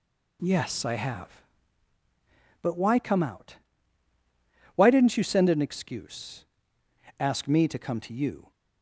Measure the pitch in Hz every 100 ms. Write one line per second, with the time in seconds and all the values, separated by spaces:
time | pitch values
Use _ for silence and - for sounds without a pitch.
0 | _ _ _ _ 175 180 - - 120 117
1 | 131 107 - - _ _ _ _ _ _
2 | _ _ _ _ _ _ 175 175 196 247
3 | - 190 143 95 - - _ _ _ _
4 | _ _ _ _ _ _ _ - 208 269
5 | 247 - 190 202 180 156 143 - - 117
6 | - - - - _ _ _ _ _ _
7 | - _ 139 131 - 156 160 - - 113
8 | - 117 143 73 - _ _ _